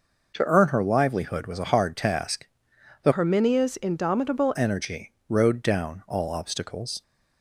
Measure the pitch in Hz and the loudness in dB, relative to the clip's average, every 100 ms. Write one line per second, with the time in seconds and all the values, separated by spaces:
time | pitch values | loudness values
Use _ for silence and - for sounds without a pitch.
0 | _ _ _ - 147 170 175 123 95 117 | _ _ _ -4 4 6 6 2 2 2
1 | 139 110 78 85 - 90 87 120 90 80 | 2 0 -4 -6 -6 -8 2 2 2 -2
2 | 110 82 - - - _ _ _ - - | -2 -2 -4 -10 -12 _ _ _ -20 0
3 | 147 190 170 196 226 254 262 - 196 170 | 0 2 2 2 2 2 0 -2 -6 -2
4 | 170 208 269 262 269 190 117 95 - 82 | -2 -2 -2 0 -2 0 -2 -2 -6 -10
5 | - _ _ 110 117 120 117 98 80 85 | -14 _ _ 2 4 2 0 0 -2 -10
6 | - 98 82 85 - - 90 87 123 - | -6 -4 -2 -4 -6 -8 -8 -10 -10 -12
7 | _ _ _ _ | _ _ _ _